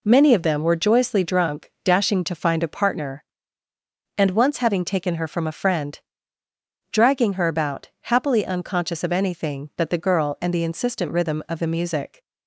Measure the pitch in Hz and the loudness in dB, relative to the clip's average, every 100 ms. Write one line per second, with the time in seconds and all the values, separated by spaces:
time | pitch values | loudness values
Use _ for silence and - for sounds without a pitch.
0 | 208 247 294 208 160 151 165 170 208 240 | 6 6 6 4 2 0 0 0 2 2
1 | 247 202 170 185 165 147 _ _ - 180 | 2 -2 0 0 0 -4 _ _ 2 2
2 | - 190 175 175 170 165 160 - 202 180 | 2 0 -2 -2 0 0 -2 -2 -2 -2
3 | 143 139 _ _ _ _ _ _ _ _ | -8 -8 _ _ _ _ _ _ _ _
4 | _ - 196 185 269 285 233 196 175 190 | _ 0 2 4 2 2 0 0 -2 -2
5 | 185 165 160 175 160 - 190 175 147 - | -2 -4 -4 -4 -4 -2 -2 -2 -4 -10
6 | _ _ _ _ _ _ _ _ _ - | _ _ _ _ _ _ _ _ _ 2
7 | 240 277 220 185 170 160 147 139 - _ | 4 4 0 2 0 0 -2 -4 -12 _
8 | - 240 285 233 - 180 - 180 170 165 | -2 0 2 0 0 -4 -2 -4 -4 -4
9 | 160 175 196 170 151 139 147 - 165 - | -2 0 -2 -2 -6 -6 -10 -6 -2 0
10 | 190 175 147 156 180 175 165 165 240 - | 0 0 0 -2 -2 -2 -2 -2 -4 -2
11 | 160 170 165 151 - 160 165 165 170 151 | -2 0 0 -4 -4 -4 -2 -2 -2 -4
12 | - _ _ _ | -6 _ _ _